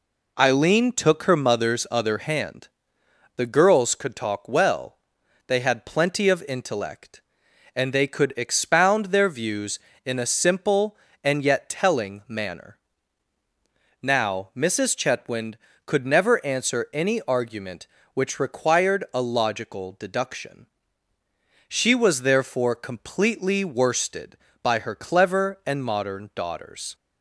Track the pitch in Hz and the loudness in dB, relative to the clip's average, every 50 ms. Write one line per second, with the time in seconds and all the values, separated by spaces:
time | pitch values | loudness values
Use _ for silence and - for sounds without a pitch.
0 | _ _ _ _ _ _ _ - 135 135 131 139 151 175 202 226 240 254 - - | _ _ _ _ _ _ _ 4 4 4 6 4 4 4 4 4 2 0 -2 2
1 | - 156 160 156 - - 180 151 139 123 120 113 113 117 120 120 - - - 120 | 2 2 2 4 4 2 2 4 4 2 2 4 2 0 0 -2 -4 -2 -2 -2
2 | 107 110 110 104 - 151 156 143 107 78 - - - _ _ _ _ _ _ _ | 0 0 -2 -2 -4 -4 -4 -4 -4 -6 -10 -16 -20 _ _ _ _ _ _ _
3 | _ _ _ _ _ _ _ - 123 117 110 139 165 196 185 139 120 - - _ | _ _ _ _ _ _ _ -6 -6 0 4 6 8 8 8 6 4 2 -2 _
4 | - 87 - - - 107 101 - _ - 117 156 190 170 98 67 64 - _ _ | -6 -10 -8 -6 -4 -4 -4 -4 _ -2 2 2 2 2 0 -2 -6 -14 _ _
5 | _ _ _ _ _ _ _ _ _ - 127 123 123 135 120 113 _ - - 156 | _ _ _ _ _ _ _ _ _ -2 -2 0 2 0 0 0 _ -4 0 0
6 | 165 185 - - 208 190 185 170 - - 131 127 - - 117 104 95 76 - _ | 0 0 0 0 2 2 2 2 -2 -8 -8 -8 -6 -8 -6 -6 -6 -8 -10 _
7 | - _ - - _ _ _ _ _ _ _ _ _ - _ 127 131 131 127 139 | -20 _ -20 -20 _ _ _ _ _ _ _ _ _ -8 _ -4 -4 0 0 0
8 | 143 139 - - 147 - - 120 120 - - - - _ 165 165 180 190 208 220 | 0 0 2 0 0 0 0 -8 -6 -4 -4 -4 0 _ 4 4 6 4 4 2
9 | 214 185 185 202 202 196 151 117 113 110 104 104 104 101 - - _ _ _ _ | 0 0 2 2 2 2 0 -4 -6 -4 -4 -4 -6 -8 -10 -12 _ _ _ _
10 | _ 131 127 127 120 - - - - 175 185 180 _ 214 202 196 208 214 _ _ | _ -6 -4 -4 -2 -2 -2 2 2 2 0 2 _ 0 2 2 0 -2 _ _
11 | _ _ _ _ - 143 147 147 135 139 139 - _ _ - - - 190 165 123 | _ _ _ _ -2 0 0 2 2 2 0 0 _ _ -6 0 2 2 2 0
12 | 104 98 98 101 _ - 113 110 107 95 87 - - - - _ _ _ _ _ | -2 -6 -10 -16 _ -10 -8 -6 -6 -6 -8 -10 -16 -20 -20 _ _ _ _ _
13 | _ _ _ _ _ _ _ _ _ _ _ _ _ _ _ _ _ _ _ _ | _ _ _ _ _ _ _ _ _ _ _ _ _ _ _ _ _ _ _ _
14 | - 131 139 135 113 101 95 95 98 _ _ 127 143 175 - - 269 - - - | -2 0 2 2 2 0 -2 -4 -6 _ _ -2 0 0 2 0 0 -2 -2 -2
15 | - 156 127 - _ - 120 113 113 110 110 _ _ _ _ _ _ - - 143 | 0 0 0 0 _ -6 -6 -6 -6 -8 -12 _ _ _ _ _ _ -2 -2 -2
16 | 123 131 143 170 185 233 - - - 143 135 131 120 - - 120 110 _ - 147 | 0 4 2 2 4 4 0 0 0 -4 -4 -4 -4 -4 -4 -4 -4 _ -4 -4
17 | 165 202 233 226 - - 131 123 123 113 110 104 98 92 90 85 - _ _ _ | -2 -2 -2 -4 -2 -2 -2 -2 -2 -4 -8 -12 -10 -10 -12 -14 -18 _ _ _
18 | _ _ _ 135 135 - - - 139 - - - - 160 160 175 185 190 196 196 | _ _ _ -4 -4 -4 -2 -4 -4 -6 -6 -4 0 2 4 4 4 2 0 -2
19 | 190 _ - 127 127 120 120 120 110 110 104 107 113 _ - 98 92 92 95 _ | -6 _ -4 -4 -2 0 0 0 0 0 -2 -6 -10 _ -10 -10 -10 -10 -12 _
20 | 107 95 95 120 135 _ - - - - - - 117 _ _ _ _ _ _ _ | -14 -6 -4 -4 -4 _ -8 -16 -16 -16 -20 -20 -20 _ _ _ _ _ _ _
21 | _ _ _ _ _ _ _ _ _ _ _ _ _ _ - - - 220 254 247 | _ _ _ _ _ _ _ _ _ _ _ _ _ _ -4 0 2 2 4 4
22 | 233 196 156 123 123 135 135 135 127 - - 131 123 120 117 _ - - 123 113 | 4 2 2 2 2 2 2 2 2 0 -4 -2 0 0 -2 _ -8 -12 -12 -12
23 | _ - - - 202 233 220 - 185 190 196 196 196 175 123 117 127 127 117 - | _ -10 -2 0 0 0 0 -2 -2 -2 -2 -2 -2 -4 0 2 2 2 2 -2
24 | - - - 82 64 - - _ _ _ _ _ - 123 117 113 - 113 104 _ | -6 -6 -8 -12 -14 -14 -20 _ _ _ _ _ 0 0 0 0 -2 -6 -10 _
25 | - - 165 175 190 180 185 190 196 196 196 _ _ 139 139 143 131 120 107 104 | -8 0 4 4 4 4 2 -2 -2 -4 -6 _ _ -6 -4 -4 -4 -4 -4 -4
26 | 101 101 95 98 104 107 _ - 92 85 82 76 - - - - - - - _ | -4 -4 -8 -10 -12 -12 _ -6 -6 -6 -6 -8 -12 -16 -16 -14 -14 -14 -14 _
27 | _ _ _ _ | _ _ _ _